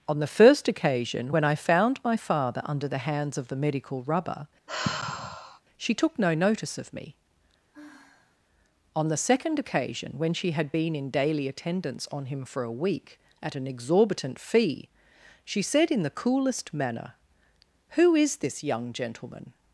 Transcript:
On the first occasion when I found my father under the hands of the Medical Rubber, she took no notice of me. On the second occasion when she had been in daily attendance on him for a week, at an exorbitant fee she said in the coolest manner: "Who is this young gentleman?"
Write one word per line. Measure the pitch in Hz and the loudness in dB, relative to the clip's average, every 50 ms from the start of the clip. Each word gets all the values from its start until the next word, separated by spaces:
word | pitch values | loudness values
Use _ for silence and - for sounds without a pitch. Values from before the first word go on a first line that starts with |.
| _ | _
On | - 151 147 | -2 -2 -2
the | 151 | -2
first | 135 - - 214 254 294 - - | -4 8 10 10 10 10 8 2
occasion | - 214 - - 151 131 120 120 - - - 120 - | -2 -2 2 0 2 2 2 -2 -2 -4 -6 -4 0
when | 147 160 151 | 2 2 4
I | 147 151 | 2 0
found | 151 - - 170 175 208 247 269 - | 0 2 4 4 4 4 2 0 -2
my | - 240 226 | -2 -2 -2
father | 220 - - 175 151 135 123 - 127 - | -2 0 0 0 0 2 0 -2 -4 -4
under | - 147 139 143 135 | -4 -4 -4 -2 -4
the | 139 131 120 | -4 -4 -2
hands | 156 147 147 147 147 - | -2 -2 -2 -2 -2 -4
of | 156 127 - | -6 -6 -6
the | 139 | -4
Medical | 131 147 147 143 139 - - 139 131 120 | -2 0 0 0 -2 -6 -6 -8 -6 -2
Rubber, | 139 156 180 170 - - - 143 _ _ _ _ - - - - - - - - - - - - - - - - - - - _ _ _ | -2 -2 -2 -2 -4 -8 -8 -12 _ _ _ _ -10 -8 -4 -2 -2 -2 -4 -6 -8 -8 -10 -12 -12 -14 -16 -18 -20 -20 -20 _ _ _
she | _ - - 220 | _ -4 -4 0
took | - - 311 _ | 0 0 0 _
no | - 202 170 160 | 2 2 2 4
notice | 156 180 208 220 - - - - | 4 2 2 2 0 -4 -10 -10
of | - - - | -10 -12 -12
me. | - - - 156 - _ _ _ _ _ _ _ _ _ _ _ _ 294 294 294 - - - - _ _ _ _ _ _ _ _ _ _ _ _ _ _ _ _ _ | -12 -14 -14 -14 -18 _ _ _ _ _ _ _ _ _ _ _ _ -20 -20 -20 -20 -20 -20 -20 _ _ _ _ _ _ _ _ _ _ _ _ _ _ _ _ _
On | 160 156 156 | -2 0 0
the | 160 | 0
second | 147 - - 254 262 - 330 311 294 | -2 2 2 2 2 2 -2 -2 -2
occasion | - - - 156 123 - 120 - - - - | -4 -2 -2 -2 -2 -2 -8 -10 -10 -10 -6
when | 135 160 165 | -4 -2 -2
she | 170 - - 180 | -2 -2 -2 -2
had | 147 165 156 135 | -2 -2 -2 -2
been | - 160 160 165 160 | -2 -2 -2 -2 -4
in | 143 139 135 | -4 -6 -2
daily | 131 147 135 151 160 147 139 135 | 0 0 0 2 0 -2 -4 -6
attendance | 139 - - 170 175 190 170 147 120 - - - | -8 -8 -6 -4 -4 -4 -4 -6 -8 -8 -10 -10
on | 147 143 139 | -8 -8 -8
him | 127 147 139 131 | -8 -8 -8 -10
for | - - 139 120 | -8 -6 -6 -6
a | 117 | -6
week, | 117 123 160 202 170 - _ - - _ _ _ _ _ | -6 -4 -2 -2 -2 -4 _ -14 -20 _ _ _ _ _
at | - 156 - | -10 -8 -6
an | 139 131 | -6 -8
exorbitant | 135 131 120 120 127 170 190 226 208 185 - - 131 127 - | -8 -8 -10 0 4 6 6 6 6 2 -4 -4 -8 -8 -10
fee | - - - 226 233 170 131 - - _ _ _ _ _ _ _ - - - _ _ | -8 2 4 4 4 4 -2 -4 -10 _ _ _ _ _ _ _ -20 -20 -20 _ _
she | - - 208 | -6 -4 -4
said | 175 - - 294 330 330 | -2 2 4 4 4 4
in | 311 220 | 2 0
the | 160 139 | 0 -2
coolest | _ - - 240 254 269 269 262 240 - - - | _ -2 -2 0 0 2 0 0 -2 -4 -8 -8
manner: | - 147 139 120 113 - - - - _ _ _ _ _ _ _ _ _ _ _ _ _ _ _ | -4 -4 -2 -2 -4 -6 -10 -12 -16 _ _ _ _ _ _ _ _ _ _ _ _ _ _ _
"Who | - - 339 349 330 | 2 6 6 6 8
is | 302 302 277 - | 6 4 2 0
this | - - 131 - - | -2 -4 -4 -4 -4
young | - 143 123 113 120 120 | -2 -2 -2 -2 -2 -8
gentleman?" | 113 - 127 117 113 - - 120 - - - 123 _ _ _ _ | -6 -6 -6 -6 -6 -10 -12 -14 -14 -14 -16 -18 _ _ _ _